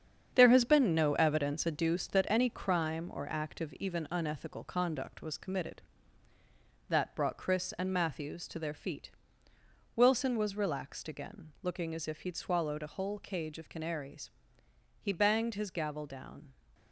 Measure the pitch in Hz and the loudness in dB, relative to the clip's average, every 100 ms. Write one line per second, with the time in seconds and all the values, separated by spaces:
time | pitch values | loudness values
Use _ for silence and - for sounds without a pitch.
0 | - - _ - 247 247 240 302 233 160 | -20 -20 _ 8 10 10 8 6 6 4
1 | 151 - 156 151 143 143 170 147 165 175 | 4 4 4 4 0 0 -2 0 0 0
2 | - 196 190 226 254 - - 175 156 160 | 2 0 2 2 2 -2 -2 0 0 -4
3 | 175 - 143 156 151 - 151 - 190 170 | -6 -8 -4 -4 -4 -6 -8 -4 -4 -4
4 | 160 175 156 151 160 117 - 180 180 143 | -4 -2 -2 -4 -8 -10 -6 -2 -2 -2
5 | - - 156 - - 190 - - - _ | -6 -8 -10 -8 -6 -6 -6 -12 -20 _
6 | - - - - - - _ _ - 160 | -20 -20 -20 -20 -20 -20 _ _ 0 0
7 | - - 143 - - 185 - - 185 185 | 0 0 -2 -2 -2 0 -2 -4 -2 0
8 | 165 139 143 165 - 165 156 151 196 147 | 0 -2 -8 -8 -8 -6 -6 -4 -6 -6
9 | - - _ _ - - - - _ - | -12 -20 _ _ -20 -20 -20 -20 _ 6
10 | 247 254 269 233 214 196 196 139 135 - | 6 6 0 0 0 0 -2 -2 -6 -10
11 | - 143 135 - 156 - 175 170 165 160 | -10 -8 -10 -12 -16 -6 -4 -2 -4 -4
12 | 160 151 180 - - 175 156 147 151 - | -6 -6 -6 -8 -2 0 0 -4 -6 -6
13 | 196 202 - 185 156 151 156 165 160 160 | -4 -6 -6 -4 -4 -8 -12 -6 -4 -4
14 | 139 143 - _ _ _ _ _ _ - | -6 -12 -16 _ _ _ _ _ _ -6
15 | - 175 208 220 233 202 208 175 151 151 | -4 2 2 2 0 -4 -4 -2 -4 -4
16 | 151 131 127 135 143 - _ - _ | -8 -8 -10 -14 -18 -20 _ -20 _